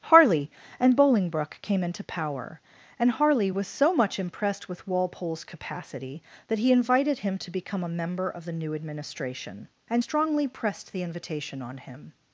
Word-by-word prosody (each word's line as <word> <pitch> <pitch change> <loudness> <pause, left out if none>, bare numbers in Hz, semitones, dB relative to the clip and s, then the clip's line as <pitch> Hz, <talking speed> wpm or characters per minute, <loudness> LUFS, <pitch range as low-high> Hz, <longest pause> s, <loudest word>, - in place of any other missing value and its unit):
Harley 195 - +8 0.3
and 255 0 +6
Bolingbroke 185 - +3
came 195 -3 0
into 175 +3 -4
power, 155 -3 -6 0.4
and 240 +1 +4
Harley 260 -7 +3
was 195 0 -3
so 305 +6 +3
much 225 - +2
impressed 200 +2 -3
with 180 +1 -10
Walpole's 180 -3 -2
capacity 135 -2 -9 0.3
that 225 - 0
he 255 +4 +4
invited 255 +3 +4
him 195 -1 -2
to 185 - -9
become 185 +1 -4
a - - -4
member 175 +2 -3
of 175 -1 -11
the 170 - -5
new 160 -2 -4
administration, 150 - -7 0.2
and 235 +1 +2
strongly 300 +3 +1
pressed 230 -5 -5
the 185 -2 -4
invitation 160 -5 -6
on 125 +2 -9
him. 130 +3 -15
185 Hz, 165 wpm, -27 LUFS, 160-235 Hz, 0.4 s, Harley